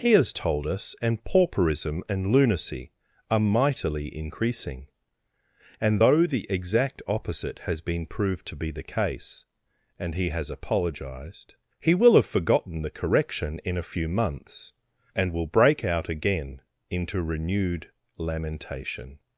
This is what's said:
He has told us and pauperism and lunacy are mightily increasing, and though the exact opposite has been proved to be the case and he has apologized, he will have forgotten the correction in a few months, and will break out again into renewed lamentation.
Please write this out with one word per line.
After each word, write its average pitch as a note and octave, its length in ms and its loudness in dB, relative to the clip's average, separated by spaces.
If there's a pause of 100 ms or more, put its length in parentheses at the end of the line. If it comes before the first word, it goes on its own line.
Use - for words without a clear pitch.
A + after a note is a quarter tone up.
He A#3+ 120 6
has F3 200 6
told D2 320 0
us E2+ 340 -4
and A#2 240 0
pauperism E2 840 2
and F#2+ 220 0
lunacy G#2 580 2 (400)
are A2+ 100 2
mightily G#2 680 2 (100)
increasing, D#2 720 -4 (920)
and G#2+ 220 2
though C#3+ 260 6
the C#3 240 -2
exact G2 600 -2
opposite F#2 560 -4
has E2 160 -2
been E2+ 260 -2
proved F#2+ 400 -2
to - 80 -10
be D#2+ 160 -4
the D2+ 140 -10
case - 600 -4 (540)
and F2 160 -4
he F2+ 140 0
has D2+ 220 -4
apologized, D2+ 1040 -6 (240)
he E3+ 140 2
will A3 200 6
have B2+ 120 8
forgotten E2+ 560 0
the D#2 80 -4
correction E2 760 -2
in F2+ 120 -2
a E2+ 60 -2
few E2 240 -4
months, E2+ 680 -6 (440)
and F#2 160 0
will E2+ 140 -2
break B2 360 4
out E2+ 260 -2
again D#2 520 -2 (280)
into F2+ 320 -2
renewed E2+ 680 -2 (260)
lamentation. D#2 1000 -6 (180)